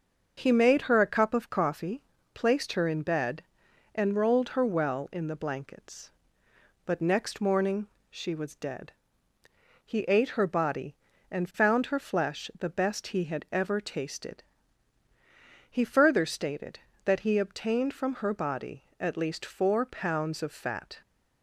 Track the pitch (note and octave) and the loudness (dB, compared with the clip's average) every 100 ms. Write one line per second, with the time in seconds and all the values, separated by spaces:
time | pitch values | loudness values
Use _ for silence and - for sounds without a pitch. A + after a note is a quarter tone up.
0 | _ _ _ - C4 A#3 A#3 C#4+ - A#3 | _ _ _ -2 4 6 6 6 4 4
1 | G3+ - A3 A#3+ - - D#3 D3 E3 B3 | 4 4 2 0 -2 0 0 -2 -8 -8
2 | _ _ _ - A#3 C#4+ - - E3+ D#3 | _ _ _ -2 2 2 0 0 0 0
3 | D3+ D#3+ B2 D#3 _ _ _ _ _ - | 0 0 0 -4 _ _ _ _ _ 0
4 | G3+ G3+ A3 B3 B3 C4 B3 E3 D3+ C3 | 0 2 4 4 2 0 2 2 0 -2
5 | C#3 F3+ D#3+ D#3 D3+ C3+ C#3 - - - | -6 -6 -6 -4 -4 -6 -8 -18 -18 -18
6 | - _ _ _ _ _ _ _ - E3+ | -18 _ _ _ _ _ _ _ -6 0
7 | E3 G3+ - - G3 F#3+ F#3+ G3+ G#3 _ | 2 0 -2 -2 0 2 2 -2 -6 _
8 | _ - - D#3 D3+ - C#3+ B2+ - _ | _ -10 -6 -4 -6 -6 -8 -8 -14 _
9 | _ _ _ _ _ _ _ _ _ A3+ | _ _ _ _ _ _ _ _ _ -4
10 | - G3+ B3+ - F#3+ E3+ D#3 C3+ C3 - | 2 2 2 0 0 2 0 -2 -8 -16
11 | _ _ _ F#3 F3 - G#3+ A#3 B3+ C#4 | _ _ _ -6 -4 2 4 4 0 -4
12 | - F#3 C#3+ D3 - - F3 F3+ F#3+ G#3 | -2 -2 -2 -4 -14 -8 -6 -2 -2 -2
13 | - F#3+ D#3 D#3 - F3 F#3+ G#3 - E3 | -6 -4 -4 -6 -4 -4 -2 -4 -4 -8
14 | C#3 - - - _ _ _ _ _ _ | -8 -10 -12 -16 _ _ _ _ _ _
15 | _ _ _ _ - - _ - A#3 C4+ | _ _ _ _ -20 -20 _ -4 2 6
16 | D4+ A#3+ D#3+ - D3+ D3 - - _ _ | 6 6 0 -4 -6 -6 -12 -16 _ _
17 | - G3 G#3+ G#3 G3 - A3 A#3 C4+ - | -2 0 2 0 0 -6 -2 -2 -2 -4
18 | C4 B3+ G3+ G#3 D3 C3+ - C#3 _ _ | -6 -4 -6 -4 -4 -4 -8 -14 _ _
19 | F3+ - D#3+ E3 - - F#3+ G#3+ B3 - | -6 -2 -4 -4 -12 0 2 2 -2 -4
20 | F#3 D#3+ D#3 D#3 D3+ - B2+ A2 - - | -2 -2 -2 -4 -8 -6 -6 -6 -10 -20
21 | _ _ _ _ | _ _ _ _